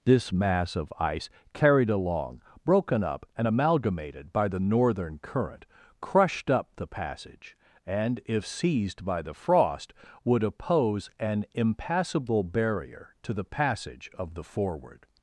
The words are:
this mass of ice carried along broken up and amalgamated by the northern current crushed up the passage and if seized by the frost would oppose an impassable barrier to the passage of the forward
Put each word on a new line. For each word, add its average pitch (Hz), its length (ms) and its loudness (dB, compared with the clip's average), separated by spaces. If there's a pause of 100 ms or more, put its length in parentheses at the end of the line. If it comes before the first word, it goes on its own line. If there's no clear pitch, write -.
this 123 260 6
mass 90 440 0
of 78 240 -4
ice 80 300 -2 (240)
carried 139 360 6
along 85 520 -2 (240)
broken 151 380 4
up 73 240 -4 (100)
and 117 100 0
amalgamated 107 880 0
by 104 160 2
the 92 140 -2
northern 98 580 2
current - 460 -6 (360)
crushed - 480 2
up 127 280 0
the 90 100 -8
passage - 720 -12 (280)
and 107 400 -2
if 110 220 -2
seized 107 580 -2
by 90 180 -4
the 76 120 -10
frost 113 580 0 (300)
would 117 200 2
oppose 107 760 0
an 107 340 -2
impassable 117 920 0
barrier 90 760 -4
to 117 100 -6
the 95 120 -4
passage 113 720 -4
of 85 180 -8
the 85 100 -8
forward 78 600 -6 (160)